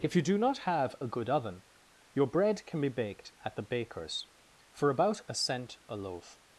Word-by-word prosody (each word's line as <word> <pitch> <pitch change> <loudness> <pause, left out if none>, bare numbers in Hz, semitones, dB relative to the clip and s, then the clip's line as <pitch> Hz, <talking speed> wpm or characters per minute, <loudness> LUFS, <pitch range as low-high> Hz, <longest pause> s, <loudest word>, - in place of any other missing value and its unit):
If 155 +1 0
you 175 - +7
do 190 - +4
not 260 +6 +3
have 170 - +1
a 135 - -4
good 120 -1 -3
oven, 110 -11 0 0.5
your 140 +1 +6
bread 200 +9 +3
can 160 - -4
be 140 - +3
baked 115 -7 -5
at - - -5
the - - -4
baker's 115 +2 -4 0.4
for 145 - +3
about 210 +9 +3
a - - -6
cent 125 -4 0
a 105 - -6
loaf. 95 -3 -10
140 Hz, 200 wpm, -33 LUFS, 115-175 Hz, 0.5 s, you